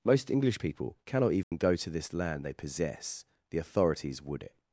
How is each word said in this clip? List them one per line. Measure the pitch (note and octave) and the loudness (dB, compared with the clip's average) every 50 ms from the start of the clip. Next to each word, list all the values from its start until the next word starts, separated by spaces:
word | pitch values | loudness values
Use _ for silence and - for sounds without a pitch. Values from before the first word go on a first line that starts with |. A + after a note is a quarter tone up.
| _ | _
Most | A2+ C3 C3+ - - | 6 4 4 4 0
English | - C#3 C3+ B2+ G#2 - | 0 2 2 2 0 0
people | - E2 D2+ - C2 A#1+ - _ _ | -4 -4 -4 -4 -8 -8 -8 _ _
cannot | - - C3 C3 G#2+ | -4 0 2 2 4
even | D#2 F#2+ F#2 _ E2 | 4 2 0 _ -2
go | D#2+ - F2+ F2+ | 2 4 4 4
to | E2+ - F2+ | 2 0 -4
this | D#2+ E2 D2 - | -4 -4 -4 -4
land | - E2+ F2 E2+ D#2 C#2+ C#2+ | -4 -2 -2 -2 -2 -4 -6
they | C#2+ | -8
possess; | C2+ - - D2 C2+ E2 E2+ D2 B1 - - - - - - _ _ _ _ _ | -8 -8 -8 -8 -2 -2 -2 -2 -2 -8 -10 -10 -10 -10 -12 _ _ _ _ _
the | - E2 | -4 -4
authorities | D#2+ - - G#2 F#2 E2 D2+ - - C#2+ C2 C2 | -4 0 2 4 4 4 4 0 -4 -8 -8 -8
would | C#2+ C#2+ D2 B1+ | -8 -8 -8 -8
it. | - - _ _ _ _ | -8 -14 _ _ _ _